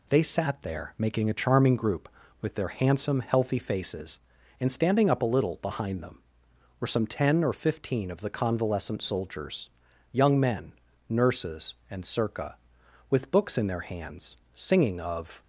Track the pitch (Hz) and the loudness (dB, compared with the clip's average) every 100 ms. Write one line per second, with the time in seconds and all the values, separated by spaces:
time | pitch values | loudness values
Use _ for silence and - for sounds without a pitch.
0 | _ 147 165 - 151 - - 80 - - | _ 4 4 2 0 -4 -6 -8 -10 -4
1 | 110 113 110 107 - 135 135 120 110 - | -2 0 0 0 4 6 6 4 0 -2
2 | - - - _ 107 - 92 - 131 135 | -8 -20 -20 _ -6 -4 -6 0 2 2
3 | - 135 - 131 127 123 - 98 92 80 | 2 -2 2 0 2 -4 -2 -4 -4 -8
4 | 76 - _ _ _ _ 127 - 165 208 | -8 -10 _ _ _ _ -2 2 2 4
5 | 202 131 113 127 101 80 98 - 101 92 | 2 2 2 0 0 -4 -8 -6 -6 -6
6 | 80 - _ _ _ _ _ _ 117 120 | -8 -18 _ _ _ _ _ _ 0 0
7 | 110 - 143 160 156 - 160 - - 120 | 0 0 2 4 0 0 -2 -4 -6 -4
8 | 92 87 104 - 117 113 110 104 - 107 | -4 -6 -8 -2 0 0 0 0 -2 -2
9 | - 95 95 - 71 - - _ _ _ | 0 0 -4 -10 -8 -10 -10 _ _ _
10 | _ 120 139 139 135 95 82 - _ _ | _ 2 4 4 2 -2 -8 -20 _ _
11 | _ 113 123 - 87 78 - - _ 95 | _ 2 2 2 -4 -8 -12 -14 _ -6
12 | 90 - 107 - 76 - _ _ _ - | -2 0 0 -4 -10 -12 _ _ _ -20
13 | _ 135 - - - - 104 90 - 87 | _ -2 2 0 2 -2 -2 -4 -8 -10
14 | 76 73 - - _ - - 190 127 87 | -10 -8 -10 -10 _ -6 2 4 2 0
15 | 85 82 82 - | -6 -6 -8 -18